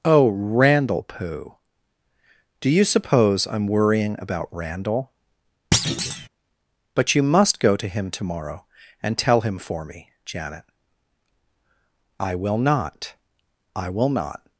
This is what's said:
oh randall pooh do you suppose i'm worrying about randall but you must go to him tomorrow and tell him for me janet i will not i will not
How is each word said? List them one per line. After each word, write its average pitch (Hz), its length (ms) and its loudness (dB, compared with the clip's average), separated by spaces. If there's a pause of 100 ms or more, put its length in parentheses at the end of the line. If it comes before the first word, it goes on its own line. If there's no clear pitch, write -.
oh 147 260 6
randall 110 720 2
pooh 73 540 -10 (1000)
do 135 120 2
you 190 140 6
suppose 113 600 4
i'm 104 220 -4
worrying 107 500 2
about 87 340 -6
randall 95 600 -6 (1800)
but 131 200 0
you 143 80 2
must 165 380 2
go 101 160 4
to 101 120 -8
him 95 220 -6
tomorrow 82 540 -8 (380)
and 107 160 -2
tell 120 240 4
him 101 160 -4
for 82 260 -8
me - 260 -18 (140)
janet 80 420 -10 (1500)
i 95 160 -4
will 101 240 -2
not 127 560 -2 (600)
i 90 140 -6
will 110 200 0
not 92 380 -6 (140)